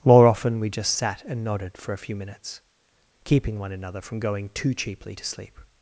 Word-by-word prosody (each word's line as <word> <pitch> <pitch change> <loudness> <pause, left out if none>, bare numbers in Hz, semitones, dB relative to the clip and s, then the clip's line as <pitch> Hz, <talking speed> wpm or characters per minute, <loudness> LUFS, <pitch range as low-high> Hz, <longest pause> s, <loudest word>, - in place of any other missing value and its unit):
More 125 -3 +12
often 115 0 +4
we 110 -1 -2
just 105 0 +1
sat - - -2
and 115 -3 -5
nodded 100 -4 -5
for 105 - -7
a - - -6
few 105 +2 -8
minutes, 100 0 -11 0.6
keeping 115 -7 +2
one 100 -1 -7
another 95 0 -9
from 110 +3 -8
going 100 -3 -3
too 135 +4 -1
cheaply 105 -5 -7
to - - -14
sleep. - - -8
105 Hz, 205 wpm, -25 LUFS, 100-115 Hz, 0.6 s, More